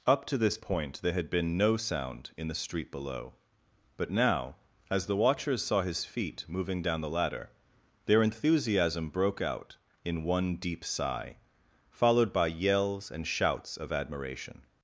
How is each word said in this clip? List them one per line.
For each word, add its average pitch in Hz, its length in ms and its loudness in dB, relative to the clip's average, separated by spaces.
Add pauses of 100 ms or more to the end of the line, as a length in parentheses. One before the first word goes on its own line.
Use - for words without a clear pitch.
Up 143 180 4
to 139 120 -2
this 113 200 4
point 78 460 -2
there 87 100 2
had 85 180 -2
been 85 280 2
no 110 180 4
sound 65 640 -6
in 80 100 -4
the 80 60 -4
street - 360 -6
below. 65 440 -8 (640)
But 87 120 -2
now, 87 460 0 (340)
as 95 180 0
the 101 80 2
watchers 127 460 2
saw 101 200 0
his 90 240 -4
feet - 420 -6
moving 90 340 -2
down 82 200 0
the 76 80 -4
ladder, 80 400 -2 (560)
their 107 160 6
enthusiasm 107 880 2
broke 92 320 0
out 64 340 -4 (300)
in 82 180 -2
one 90 320 2
deep 85 300 -6
sigh, 58 500 -4 (540)
followed 120 420 4
by 87 160 2
yells 98 640 0
and 82 160 -6
shouts - 480 0
of 76 160 -6
admiration. 69 720 -6 (220)